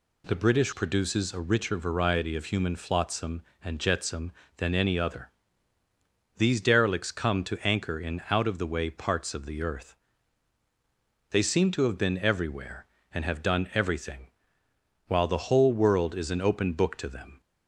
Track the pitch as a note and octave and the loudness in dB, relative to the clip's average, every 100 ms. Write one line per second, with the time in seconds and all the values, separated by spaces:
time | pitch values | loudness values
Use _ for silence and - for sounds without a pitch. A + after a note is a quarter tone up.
0 | _ _ - F#2 G#2+ A#2 - - F2+ G2 | _ _ -6 0 2 4 0 -2 -2 0
1 | F#2 G#2+ F#2 F#2 E2+ A2 - F#2+ F2 E2+ | 0 -2 -4 -6 -2 -2 0 -4 -2 0
2 | F2 E2+ E2 D#2+ - G2 F#2 E2 - F2+ | 2 2 -2 -6 -4 -2 -2 -4 0 0
3 | F2 - E2 E2 _ _ F2+ D#2 F#2+ F2 | 0 -6 -6 -8 _ _ -8 -2 0 0
4 | - E2 E2+ - _ - F2 F2+ G2 F2 | -2 -8 -10 -12 _ -6 -2 2 2 0
5 | E2+ C2+ - _ _ _ _ _ _ _ | -2 -6 -18 _ _ _ _ _ _ _
6 | _ _ _ - A#2 A#2+ A#2+ A#2 A2 F2+ | _ _ _ 0 2 4 6 6 6 0
7 | - - A#2 G2 F2+ G2 G2+ G#2 - D#2+ | -4 -2 0 2 0 -2 0 0 -2 -6
8 | E2+ E2+ - G#2 A2 F2 E2+ E2 E2 - | -4 -6 0 0 0 -2 -4 -2 -2 -4
9 | - F2 - D2+ C#2 D#2 E2 C#2 - _ | -2 -2 -4 -10 -8 -6 -6 -6 -14 _
10 | _ _ _ _ _ _ _ _ _ _ | _ _ _ _ _ _ _ _ _ _
11 | _ _ _ G#2 G#2 E3 F#3+ F3+ B2+ F#2 | _ _ _ 0 2 2 2 2 0 2
12 | F#2+ F#2 G#2 F#2+ E2 C#2 C2+ - - _ | 0 2 0 0 -2 -6 -12 -16 -18 _
13 | _ E2+ D#2 D#2 F#2+ F2+ F#2 A2 F#2 E2 | _ -4 -4 -2 0 0 0 -2 0 -4
14 | - C2 - _ _ _ _ _ _ _ | -6 -14 -18 _ _ _ _ _ _ _
15 | _ F2+ E2+ F2 - C3 C3+ A2+ G#2+ F#2+ | _ 0 2 -2 2 4 6 6 4 4
16 | E2+ F#2 D#2 F2+ G2 G#2 F#2+ E2 F2+ - | 2 -4 -4 0 0 2 -2 2 0 0
17 | C#2+ B1+ - C2+ _ _ | -10 -10 -16 -20 _ _